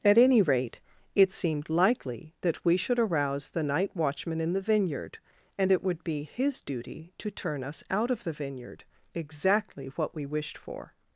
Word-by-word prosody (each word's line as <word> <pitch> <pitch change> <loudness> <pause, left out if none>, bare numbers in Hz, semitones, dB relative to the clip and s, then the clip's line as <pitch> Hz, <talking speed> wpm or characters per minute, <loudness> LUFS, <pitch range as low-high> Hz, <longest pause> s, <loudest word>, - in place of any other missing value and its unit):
At 205 +1 +7
any 250 -1 +8
rate, 130 - +1 0.3
it 195 -2 +6
seemed 160 -5 -1
likely 160 - +1
that 170 -3 -1
we 170 0 +6
should 245 +6 0
arouse 145 - +1
the 165 - -2
night 155 +8 0
watchman 165 +1 -1
in 165 +2 0
the 195 - 0
vineyard 195 -7 0 0.4
and 190 0 +3
it 190 - +4
would 180 -3 -1
be 150 -4 -2
his 255 - -2
duty 145 +6 -8
to 210 - -3
turn 155 -9 -4
us 145 +4 -7
out 215 +6 +1
of 245 -2 -1
the 165 -4 -3
vineyard, 135 -4 -8 0.3
exactly 160 -1 0
what 155 +4 -3
we 150 -2 -4
wished 150 +1 -4
for. - - -11
165 Hz, 185 wpm, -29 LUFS, 145-195 Hz, 0.4 s, any